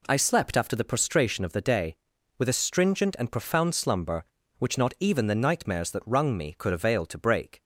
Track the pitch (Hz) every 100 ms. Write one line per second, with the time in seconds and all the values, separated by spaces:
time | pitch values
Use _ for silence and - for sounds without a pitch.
0 | - 139 - 233 - 127 - 113 - 127
1 | - 170 117 - 92 104 110 113 82 -
2 | _ _ _ _ 131 127 - - 185 190
3 | 196 - 117 - - 160 170 170 - 98
4 | 87 82 - _ _ _ 127 - 127 -
5 | 202 156 107 107 135 170 - 87 85 98
6 | - 127 151 101 76 - 107 87 113 113
7 | 80 - 113 101 - -